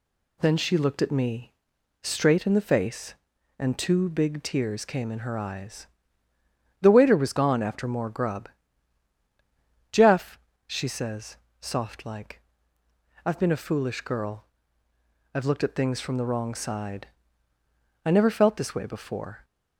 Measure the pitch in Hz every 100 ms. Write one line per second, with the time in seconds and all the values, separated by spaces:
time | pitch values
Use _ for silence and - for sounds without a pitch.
0 | _ _ _ _ 160 160 - 175 143 -
1 | - 139 123 117 - _ _ _ _ _
2 | - - 156 165 196 202 - 123 92 -
3 | - - _ _ _ - 135 127 - 180
4 | 185 160 156 151 - 143 113 104 - 135
5 | 113 110 120 113 101 95 101 - - _
6 | _ _ _ _ _ _ _ _ 196 220
7 | 269 180 135 - 139 123 107 - 123 120
8 | 113 110 120 98 - _ _ _ _ _
9 | _ _ _ _ _ _ _ _ _ -
10 | 220 185 - - _ _ _ - 131 -
11 | 117 107 - - _ _ - 135 110 -
12 | 113 107 107 - _ _ _ _ _ _
13 | _ _ 175 170 185 156 - 151 131 -
14 | - 120 104 107 _ _ _ _ _ _
15 | _ _ _ 139 131 143 143 - 131 123
16 | - 127 120 120 117 113 - 107 104 98
17 | - _ _ _ _ _ _ _ _ _
18 | 160 185 220 - 214 214 - - 104 110
19 | - 107 107 110 _ _ _